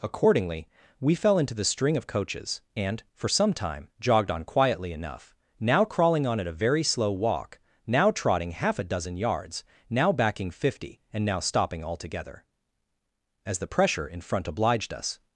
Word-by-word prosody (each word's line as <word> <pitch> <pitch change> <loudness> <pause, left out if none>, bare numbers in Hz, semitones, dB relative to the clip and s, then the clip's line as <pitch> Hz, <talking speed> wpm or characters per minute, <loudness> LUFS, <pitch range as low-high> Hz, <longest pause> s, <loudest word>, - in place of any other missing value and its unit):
Accordingly, 85 - +2 0.3
we 150 +6 +3
fell 200 +3 +4
into 140 -7 +1
the 105 -3 -3
string 140 - +2
of 125 - -6
coaches, 100 -2 -4
and, 105 +3 -3
for - - -4
some 205 0 +4
time, 75 - -7
jogged 110 -3 +3
on 80 0 -6
quietly 115 -10 +1
enough; 75 -5 -11 0.2
now 125 - +5
crawling 165 -7 +3
on 115 -2 0
at 95 - -4
a 80 -2 -9
very 145 +8 +3
slow 120 -9 +2
walk; 110 +4 -2 0.3
now - - +5
trotting 85 -1 0
half 85 - -2
a - - -1
dozen 90 -1 -5
yards; - - -3 0.3
now 150 +12 +4
backing 105 - 0
fifty; 85 - -4
and 110 - -2
now 100 -3 0
stopping 85 0 0
altogether: 85 +1 -9 1.0
as - - -3
the - - -6
pressure - - +2
in 90 0 -12
front 95 +1 -3
obliged 110 -1 +1
us. - - -5
110 Hz, 170 wpm, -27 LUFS, 90-135 Hz, 1.0 s, now